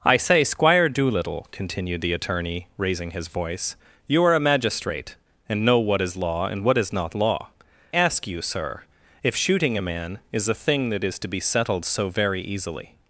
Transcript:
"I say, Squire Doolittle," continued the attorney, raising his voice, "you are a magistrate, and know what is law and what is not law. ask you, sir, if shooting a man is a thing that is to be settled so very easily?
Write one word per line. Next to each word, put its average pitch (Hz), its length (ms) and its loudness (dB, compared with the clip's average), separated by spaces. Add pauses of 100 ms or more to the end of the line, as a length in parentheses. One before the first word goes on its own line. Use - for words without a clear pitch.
"I 127 140 6
say, 165 260 6
Squire 165 460 4
Doolittle," 104 600 0
continued 90 500 -4
the 87 120 0
attorney, 85 640 -4
raising 87 360 -2
his 82 160 -6
voice, 87 480 -6 (320)
"you 160 160 4
are 170 100 6
a 160 60 4
magistrate, 117 760 0 (320)
and 107 160 0
know 120 160 6
what 104 220 2
is 92 160 -2
law 87 300 -2
and 98 180 -4
what 127 120 4
is 107 140 -2
not 87 220 -4
law. 104 360 -2 (400)
ask 175 360 0
you, 90 140 -6
sir, 76 440 -6 (380)
if - 140 0
shooting 165 400 0
a 98 60 0
man 85 380 -6 (120)
is 107 160 -2
a 110 60 0
thing 139 360 0
that 101 140 -2
is 95 140 -4
to 101 100 -8
be 92 120 -4
settled 110 440 -2
so - 240 -2
very 95 320 0
easily? 87 560 -8 (140)